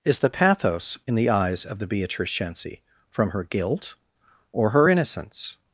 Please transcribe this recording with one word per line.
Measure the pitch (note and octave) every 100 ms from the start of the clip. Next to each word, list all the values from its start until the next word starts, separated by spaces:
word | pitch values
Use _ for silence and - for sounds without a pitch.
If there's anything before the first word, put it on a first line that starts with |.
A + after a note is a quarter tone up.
Is | - -
the | C3
pathos | - F#3 G3 G2+ E2+ - - -
in |
the | A2+ A#2+
eyes | G#2 F#2 F#2
of | - G2+
the |
Beatrice | F#2+ G#2 F#2 - F2+
Cenci | - F2+ E2 - - _ _ _
from | - G#2
her | G#2
guilt | F2 G2+ F2+ E3 - - _ _ _ _ _
or | - G#2+
her | C#3+ D#3+
innocence? | F3+ D#3 - D2+ - - - _